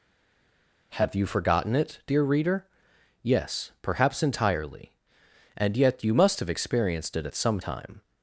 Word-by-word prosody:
Have - - 0
you 100 0 +1
forgotten 105 +5 +1
it, 150 - -1
dear 145 +1 +3
reader? 165 +7 +1 0.6
Yes - - -1
perhaps 135 +4 +1
entirely; 100 - -1 0.6
and 105 +2 -1
yet 130 -4 +3
you 110 +1 +2
must 195 +4 +5
have - - -5
experienced 85 -10 -1
it 80 -2 -3
at 75 - -8
some 110 -4 +1
time. 90 - -9
120 Hz, 140 wpm, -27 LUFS, 100-145 Hz, 0.6 s, must